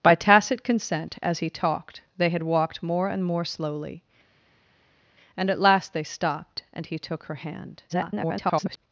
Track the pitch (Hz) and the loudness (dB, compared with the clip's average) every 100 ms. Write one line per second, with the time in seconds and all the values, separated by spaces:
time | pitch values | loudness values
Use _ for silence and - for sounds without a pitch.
0 | 170 170 - 208 - 247 - 233 - 156 | 6 6 8 6 6 -4 0 -2 0 -6
1 | 165 - 180 170 160 - 170 156 - - | -6 -6 -4 -2 -4 -2 -2 -2 -6 -20
2 | _ - 175 170 160 165 160 - 165 175 | _ -2 0 0 0 2 0 -4 -4 -2
3 | 196 190 180 170 165 - 156 151 147 170 | -2 -2 -2 -2 -4 -6 -6 -6 -10 -14
4 | _ _ _ _ _ _ _ _ _ _ | _ _ _ _ _ _ _ _ _ _
5 | _ _ _ - 190 190 196 190 - 165 | _ _ _ -4 -2 4 6 4 2 -8
6 | 151 - 165 151 - - _ - 156 156 | -8 -4 -4 -4 -10 -18 _ -12 -8 -10
7 | - 160 - 147 160 - - - _ 175 | -8 -10 -8 -10 -10 -12 -14 -18 _ -4
8 | - 208 165 196 185 160 - - _ | -4 -4 -4 -2 0 0 -2 -12 _